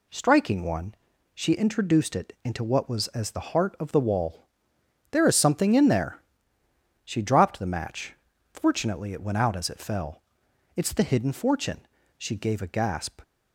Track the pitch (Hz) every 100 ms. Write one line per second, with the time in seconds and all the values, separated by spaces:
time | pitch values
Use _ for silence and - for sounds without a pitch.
0 | _ - - 294 - 95 85 80 92 -
1 | _ _ _ - - - 214 226 190 160
2 | 143 92 - - - 113 113 131 - 113
3 | - 120 104 - - 160 196 - 156 151
4 | 117 98 82 - _ _ _ _ _ _
5 | _ 294 330 - 147 147 196 247 294 107
6 | - - _ _ _ _ _ _ _ _
7 | - - 101 139 196 - 92 87 80 -
8 | - - _ _ _ - 320 - 120 92
9 | 104 92 107 101 120 92 85 - - 104
10 | 76 - _ _ _ _ _ - - -
11 | - 127 131 - 247 277 - - _ _
12 | _ _ - 104 113 107 90 113 110 78
13 | - - - _ _